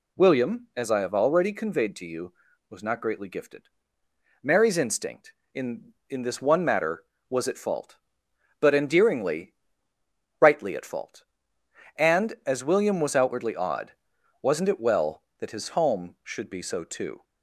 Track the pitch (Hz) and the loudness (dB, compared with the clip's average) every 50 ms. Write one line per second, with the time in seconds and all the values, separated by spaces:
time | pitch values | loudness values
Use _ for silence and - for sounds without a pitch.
0 | _ _ _ - 180 190 156 123 120 160 226 240 - _ _ 123 120 107 110 101 | _ _ _ 4 6 6 6 6 2 0 -2 -8 -10 _ _ -8 -2 0 0 0
1 | 98 90 101 101 107 135 156 175 180 208 208 - 220 214 170 147 113 104 92 - | 0 0 2 2 2 4 4 2 0 0 -4 -6 -8 -4 -2 -2 -2 -2 -4 -10
2 | 92 82 82 80 90 90 _ _ _ _ _ _ _ _ 107 92 104 107 117 113 | -14 -12 -10 -10 -12 -12 _ _ _ _ _ _ _ _ -18 -10 -6 -6 -6 -4
3 | 120 113 107 - 101 92 - 87 - - - - _ _ _ _ _ _ _ _ | -4 -6 -6 -6 -10 -10 -10 -12 -12 -12 -20 -20 _ _ _ _ _ _ _ _
4 | _ _ _ _ _ _ _ _ - 135 156 202 226 233 175 170 139 113 - - | _ _ _ _ _ _ _ _ -2 2 4 4 4 4 2 0 -2 -2 -2 -6
5 | - 76 58 - _ - _ _ _ _ _ 135 131 123 117 - - - _ _ | -6 -10 -10 -14 _ -20 _ _ _ _ _ -8 -6 -6 -8 -10 -14 -20 _ _
6 | _ _ 139 131 120 123 120 - 131 139 156 180 175 139 110 95 78 80 82 - | _ _ -10 -6 -6 -6 -6 -2 2 2 2 4 4 0 0 0 0 -2 -4 -6
7 | _ _ _ _ _ _ 123 127 120 127 - - - 110 80 58 - _ - _ | _ _ _ _ _ _ -4 -2 -2 -2 -6 -6 -4 -4 -4 -4 -6 _ -20 _
8 | _ _ _ _ _ _ _ _ _ _ _ _ - 147 139 143 147 131 151 175 | _ _ _ _ _ _ _ _ _ _ _ _ 4 4 4 4 0 2 4 4
9 | 208 233 170 123 101 87 78 82 90 _ _ _ _ _ _ _ _ _ _ _ | 4 4 2 0 -2 -2 -4 -4 -8 _ _ _ _ _ _ _ _ _ _ _
10 | _ _ _ _ _ _ _ _ 160 156 147 - - 98 78 67 - - - 69 | _ _ _ _ _ _ _ _ 6 6 6 4 -4 -6 -6 -6 -8 -8 -10 -10
11 | - _ _ - _ _ _ _ _ _ _ _ _ _ _ - - - _ - | -10 _ _ -20 _ _ _ _ _ _ _ _ _ _ _ -20 -20 -20 _ 0
12 | 151 160 165 185 220 220 - _ _ 139 135 120 127 143 180 202 208 208 202 175 | 2 4 4 2 0 -2 -8 _ _ -4 -4 -2 0 0 2 2 2 2 0 0
13 | 151 135 - 139 127 127 123 123 117 113 78 80 92 87 71 53 - - _ _ | -2 0 2 2 2 2 0 -4 -4 -4 -4 -2 -2 -2 -2 -4 -6 -10 _ _
14 | _ _ _ _ _ _ _ _ - 127 151 156 190 196 - - 113 117 107 87 | _ _ _ _ _ _ _ _ 0 0 0 2 0 -2 -2 0 0 2 2 2
15 | 78 78 80 - _ _ _ _ - - - 104 - - - 170 165 143 113 90 | 0 -2 -4 -8 _ _ _ _ -12 -10 -10 -12 -12 -4 -2 0 0 0 0 -2
16 | 87 87 _ _ _ - - - 107 101 98 90 85 - - 90 82 _ - - | -6 -12 _ _ _ -12 -10 -10 -10 -10 -10 -12 -8 -6 -8 -8 -8 _ -10 -8
17 | 104 73 - - _ _ _ _ | -8 -8 -8 -14 _ _ _ _